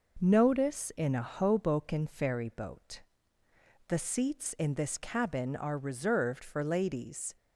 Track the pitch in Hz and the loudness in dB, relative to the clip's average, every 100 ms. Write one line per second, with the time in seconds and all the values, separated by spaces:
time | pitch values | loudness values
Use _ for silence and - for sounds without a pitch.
0 | _ - 180 214 247 269 277 - - - | _ 0 6 8 6 6 0 -2 -8 -2
1 | 151 131 135 - 190 220 170 151 - 156 | 0 0 -2 0 2 2 2 0 0 -2
2 | 156 - 139 123 117 - 101 - _ - | -2 -2 -2 0 -4 -6 -10 -10 _ -18
3 | - _ _ _ _ _ _ _ - 170 | -18 _ _ _ _ _ _ _ -4 -4
4 | - - 262 - - - 151 143 147 - | 0 0 0 -2 -8 -2 0 0 -2 -4
5 | - 233 233 139 127 139 147 147 139 127 | -4 -2 -2 -2 -2 -4 -4 -4 -4 -2
6 | 180 226 120 127 - 147 147 175 190 127 | 0 2 2 -2 -6 -4 0 0 0 -2
7 | 117 156 - - _ | -8 -10 -10 -12 _